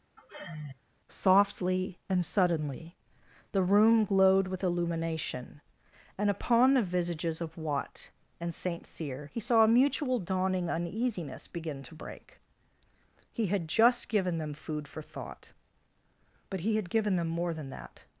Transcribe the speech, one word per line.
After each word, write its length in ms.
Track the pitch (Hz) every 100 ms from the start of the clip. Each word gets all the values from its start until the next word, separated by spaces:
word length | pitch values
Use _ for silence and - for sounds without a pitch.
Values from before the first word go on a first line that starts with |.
| _ - _ - 165 156 147 - _ _ _
Softly 880 | - 190 190 202 - 180 185 185 - _
and 160 | 185
suddenly 720 | 175 - 180 160 147 131 165 _ _ _ _ - _
the 100 | 196
room 420 | 180 202 220 226
glowed 440 | 214 190 190 190 185
with 160 | 185
illumination. 960 | 185 175 170 165 165 160 - 131 135 147 _ _ _ - - -
And 100 | 208
upon 460 | 196 - 233 262
the 80 | 269
visages 580 | 185 180 170 165 165 156
of 180 | 165 -
Watt 520 | 156 143 - - - _ _ _
and 120 | 170
Saint 320 | - 185 - -
Cyr 440 | - 151 131 147
he 100 | 240
saw 220 | - 226
a 40 | 220
mutual 520 | 233 277 - 262 247
dawning 500 | 175 185 185 185 175
uneasiness 760 | 160 175 220 247 202 151 123 -
begin 340 | 170 160 135
to 120 | 131 156
break. 440 | 120 98 - - _ _ _ _ _ _ _ _ _
He 140 | - 196
had 200 | 190 160
just 400 | - 233 240 -
given 300 | 208 180 165
them 160 | 156
food 340 | 143 - 151 147
for 140 | -
thought. 500 | - 139 117 - - - _ _ _ _ _ _ _ _ _
But 120 | 190
he 140 | 185 214
had 140 | 180
given 260 | 220 202 180
them 120 | 165
more 260 | 165 175
than 160 | 160 135
that. 340 | 131 117 - - _